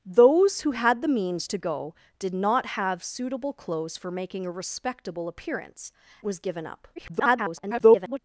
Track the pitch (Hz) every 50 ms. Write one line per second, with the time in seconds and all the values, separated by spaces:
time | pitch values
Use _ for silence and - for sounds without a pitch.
0 | _ 190 180 226 240 262 302 349 392 403 - - - 302 240 240 240 233 247 240
1 | 262 302 277 226 185 180 175 170 - - - 185 - 175 156 135 135 156 - _
2 | _ _ _ _ - 185 180 185 196 208 233 254 247 - - 233 196 190 185 175
3 | - - - - 247 254 262 254 254 285 269 - - - 165 160 160 165 - -
4 | - 180 180 185 185 185 - 190 185 180 170 185 185 - - - _ 254 247 -
5 | _ 196 165 175 170 170 165 - - 339 285 185 - 71 _ - - - _ _
6 | _ _ - _ - 208 190 170 - 190 165 170 160 143 - _ - - _ -
7 | - - 165 - 285 240 233 226 214 196 165 - - 208 226 240 226 220 220 190
8 | 185 - 254 269